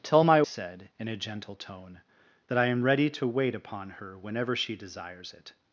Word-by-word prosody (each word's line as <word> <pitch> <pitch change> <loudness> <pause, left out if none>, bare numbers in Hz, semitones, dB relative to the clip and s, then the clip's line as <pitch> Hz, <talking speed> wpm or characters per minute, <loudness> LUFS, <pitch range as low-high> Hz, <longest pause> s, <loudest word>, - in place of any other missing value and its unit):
"'Tell 155 +1 +6
my 160 -2 +7
said, 95 -8 -5
in 110 - -9
a 110 - -5
gentle 105 0 -9
tone, 95 -2 -16 0.5
'that 125 - -3
I 125 - +5
am 125 0 +1
ready 140 +3 +3
to 145 -3 -4
wait 125 +1 0
upon 100 -3 -11
her 95 0 -15
whenever 115 +6 -4
she 115 -1 -2
desires 90 -2 -14
it.' - - -20
110 Hz, 200 wpm, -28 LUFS, 95-125 Hz, 0.5 s, my